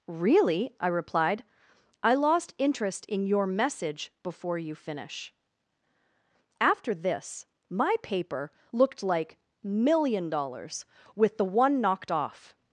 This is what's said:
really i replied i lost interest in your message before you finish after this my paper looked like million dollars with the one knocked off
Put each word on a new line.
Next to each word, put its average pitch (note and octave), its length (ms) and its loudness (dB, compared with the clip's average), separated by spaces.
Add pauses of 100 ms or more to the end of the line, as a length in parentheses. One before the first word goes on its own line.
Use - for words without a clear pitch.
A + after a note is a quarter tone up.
really G3 720 2
i F3 80 -2
replied F3 560 0 (600)
i A#3 120 6
lost D4+ 420 2
interest C4 480 -2
in G3 200 -2
your G3+ 200 2
message F#3+ 680 -4 (120)
before F3 340 -6
you D#3 180 -6
finish - 580 -12 (1300)
after C4 340 0
this E3 520 -4 (240)
my C#4+ 320 0
paper D3+ 500 -6 (220)
looked C4 300 2
like E3+ 340 -2 (260)
million A3 680 0
dollars C#3 560 -8 (300)
with G#3 220 2
the G3+ 80 2
one B3+ 360 2
knocked F#3+ 300 0
off D3 440 -4 (180)